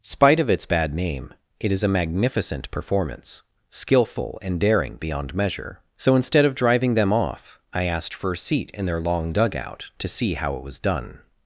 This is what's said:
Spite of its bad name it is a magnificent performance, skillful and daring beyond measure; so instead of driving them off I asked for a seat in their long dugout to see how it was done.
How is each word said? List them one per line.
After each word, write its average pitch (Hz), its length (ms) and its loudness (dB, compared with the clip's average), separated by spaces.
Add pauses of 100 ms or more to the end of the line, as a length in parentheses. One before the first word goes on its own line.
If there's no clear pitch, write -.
Spite 147 360 4
of 139 100 0
its 92 160 2
bad 80 280 0
name 78 400 -4 (260)
it 104 120 -2
is 98 120 2
a 104 40 2
magnificent 92 840 0
performance, - 720 -4 (260)
skillful - 720 0
and 92 180 -4
daring 90 360 2
beyond 71 400 -6
measure; 95 440 -4 (160)
so 131 200 2
instead 131 280 4
of 139 120 2
driving 123 400 2
them 101 180 4
off - 460 -4 (120)
I 90 140 -2
asked 85 280 -2
for - 180 -4
a 87 60 -4
seat - 360 -2
in 98 120 -4
their 85 140 0
long 82 320 -2
dugout 95 680 -2
to - 80 -4
see 101 260 2
how 71 220 -4
it 65 80 -10
was 69 160 -10
done. 82 400 -2 (260)